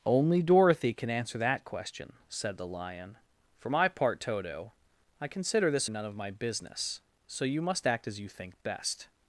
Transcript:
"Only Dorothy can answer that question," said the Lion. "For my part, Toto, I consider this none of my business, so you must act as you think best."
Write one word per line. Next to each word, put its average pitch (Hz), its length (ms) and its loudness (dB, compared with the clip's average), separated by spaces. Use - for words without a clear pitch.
"Only 151 360 6
Dorothy 170 520 6
can 117 180 -4
answer 117 260 -2
that 120 260 0
question," - 500 -10
said - 260 -6
the 90 100 -8
Lion. 90 520 -10
"For - 120 -10
my 165 200 2
part, 120 320 0
Toto, 92 500 -6
I 147 80 -8
consider 190 440 0
this 139 180 0
none 107 160 -6
of 104 100 -6
my 101 140 -6
business, - 720 -6
so - 180 -6
you 143 180 0
must 185 240 -2
act 120 200 0
as 104 120 -8
you 101 100 -10
think - 340 -14
best." - 460 -6